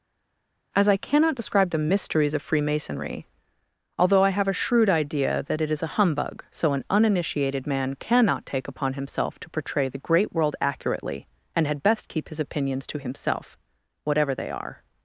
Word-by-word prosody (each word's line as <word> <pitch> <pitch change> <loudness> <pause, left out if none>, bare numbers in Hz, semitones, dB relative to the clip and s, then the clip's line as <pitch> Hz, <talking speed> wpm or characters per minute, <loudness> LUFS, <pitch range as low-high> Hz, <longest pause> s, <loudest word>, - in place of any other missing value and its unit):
As 200 +1 +5
I 200 - +6
cannot 295 +8 +3
describe 200 -5 +2
the 160 +1 0
mysteries 155 -6 +2
of 150 -1 -1
freemasonry, 150 - -2 0.7
although 190 +2 +6
I 195 - +5
have 200 +1 0
a 195 - +2
shrewd 225 +3 +3
idea 150 -5 +1
that 155 - -1
it 155 - +1
is 155 0 -2
a 160 +6 -5
humbug, 170 -8 +1
so 155 -4 0
an 140 - -2
uninitiated 160 -10 +1
man 135 -1 -1
cannot 240 - +2
take 130 -2 -4
upon 135 -2 -2
himself 140 0 -4
to - - -10
portray 145 -3 -2
the 135 - -8
great 170 +8 +2
world 155 -3 +1
accurately, 70 - -2 0.3
and 160 -2 +3
had 150 -1 -3
best 220 +2 +2
keep 155 - -5
his 155 - -10
opinions 135 -3 -2
to 150 - -5
himself, 130 -1 -5 0.5
whatever 150 -2 +2
they - - -5
are. - - -8
155 Hz, 175 wpm, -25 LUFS, 140-195 Hz, 0.7 s, I